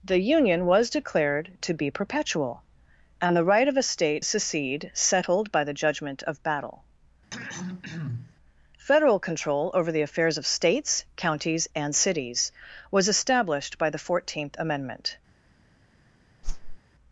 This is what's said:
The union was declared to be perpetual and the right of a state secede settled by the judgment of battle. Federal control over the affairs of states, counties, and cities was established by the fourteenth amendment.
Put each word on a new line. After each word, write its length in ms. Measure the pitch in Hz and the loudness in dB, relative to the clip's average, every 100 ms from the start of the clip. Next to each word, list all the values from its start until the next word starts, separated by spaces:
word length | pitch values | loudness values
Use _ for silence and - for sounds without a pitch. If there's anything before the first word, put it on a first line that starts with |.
The 160 | - 185 | 2 2
union 460 | 202 320 240 170 | 4 4 6 4
was 240 | 180 190 240 | 6 4 4
declared 680 | 302 - 180 147 143 165 - | -2 0 0 2 0 -4 -10
to 140 | - | -6
be 160 | 165 143 | -2 -2
perpetual 720 | - 202 285 - 170 131 120 _ _ _ _ _ _ | -4 -4 -2 -2 -2 -4 -6 _ _ _ _ _ _
and 160 | 180 170 | 2 4
the 60 | |
right 240 | 170 208 277 | 6 6 4
of 100 | 269 | 2
a 60 | |
state 400 | 254 - 156 151 | -2 0 0 0
secede 680 | - 214 - 160 135 143 - | -2 -2 -2 -4 -4 -6 -6
settled 580 | - - 190 180 185 214 | -2 2 2 2 0 2
by 140 | 156 | -2
the 80 | 147 | -2
judgment 500 | 143 156 147 147 139 | 0 0 0 -8 -6
of 180 | - 147 | -8 -4
battle. 420 | 160 147 120 - _ _ _ _ _ 120 120 165 180 185 147 165 139 117 - _ - _ _ _ | -2 -2 -4 -14 _ _ _ _ _ -14 -12 -10 -10 -10 -12 -8 -6 -8 -10 _ -20 _ _ _
Federal 420 | - 294 302 196 | 2 4 6 2
control 520 | - 160 160 143 160 | 0 -4 -2 -2 0
over 180 | 185 170 | 0 0
the 140 | 160 | 0
affairs 320 | 147 - 165 156 | -2 0 0 0
of 80 | |
states, 600 | - - 165 247 - - - - | -4 2 2 2 0 -4 -6 -4
counties, 500 | 175 151 165 165 - | -2 -2 -2 -2 -4
and 220 | 156 147 | -4 -2
cities 560 | 147 202 170 120 120 - - - - - | 0 0 -2 -4 -4 -6 -8 -20 -20 -2
was 180 | 202 190 | 0 2
established 720 | 196 - 254 190 143 - - | 0 2 2 2 -2 -4 -2
by 100 | 156 | -2
the 160 | 151 | -2
fourteenth 500 | - 180 - 156 147 - | -2 -2 -2 -8 -8 -6
amendment. 580 | 160 143 131 110 - - _ _ _ _ _ _ _ _ _ _ _ _ - - - - _ _ _ | -4 -2 -6 -8 -8 -10 _ _ _ _ _ _ _ _ _ _ _ _ -2 -2 -4 -10 _ _ _